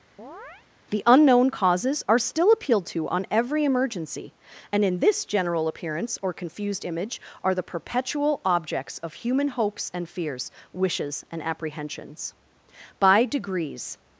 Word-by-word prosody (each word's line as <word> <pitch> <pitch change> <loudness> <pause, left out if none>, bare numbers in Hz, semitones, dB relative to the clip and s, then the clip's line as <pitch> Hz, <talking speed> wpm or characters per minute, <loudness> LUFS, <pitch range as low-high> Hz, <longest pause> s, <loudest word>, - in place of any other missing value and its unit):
The 210 -1 -1
unknown 255 0 +8
causes 195 +9 +1
are 225 +3 +6
still 335 - +3
appealed 230 - +3
to 165 -2 -3
on 180 +2 -1
every 245 +8 +1
emergency; 250 - -2 0.4
and 205 0 +3
in 180 -2 0
this 420 0 +3
general 175 -5 0
appearance 165 +7 -4
or 190 -1 -1
confused 195 +3 -6
image, 175 +6 -5 0.2
are 190 0 +1
the 185 - -2
perpetual 265 - -2
objects 175 -4 -1
of 165 -1 -9
human 265 +4 0
hopes 225 -6 -2
and 175 -1 -6
fears, 155 -7 -5 0.2
wishes 175 -5 -2
and 165 -1 -6
apprehensions. 155 -1 -7 0.7
By 195 +3 +7
degrees 185 - -4
190 Hz, 135 wpm, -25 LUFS, 170-250 Hz, 0.7 s, unknown